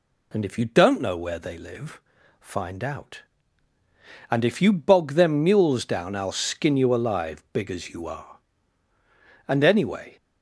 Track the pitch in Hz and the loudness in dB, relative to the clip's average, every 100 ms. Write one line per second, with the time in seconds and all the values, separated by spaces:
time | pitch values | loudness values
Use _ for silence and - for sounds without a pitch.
0 | _ _ _ 107 101 - 113 - 190 214 | _ _ _ -6 -4 -4 2 6 6 4
1 | 113 87 87 85 90 82 85 92 156 - | -2 -4 -6 -6 -8 -12 -14 -12 -12 -14
2 | _ _ _ _ - 104 90 95 123 143 | _ _ _ _ -8 -8 -6 -6 -8 -8
3 | - - _ _ _ _ _ _ _ _ | -12 -20 _ _ _ _ _ _ _ _
4 | - - - 117 117 - 190 185 160 185 | -20 -20 -4 0 0 4 4 4 4 2
5 | 143 143 175 147 160 208 170 123 - 98 | 4 2 2 2 2 4 2 0 -2 -6
6 | 87 101 98 - - - 156 139 127 123 | -4 -6 -6 -4 -6 -2 0 2 2 2
7 | 117 95 82 76 _ 120 98 90 - 87 | 0 -2 -6 -10 _ -6 -6 -8 -10 -12
8 | 82 78 - - _ _ _ _ _ _ | -10 -12 -14 -20 _ _ _ _ _ _
9 | _ _ - - - 139 151 214 117 - | _ _ -20 -20 -2 4 6 4 0 -4
10 | - - _ _ | -12 -20 _ _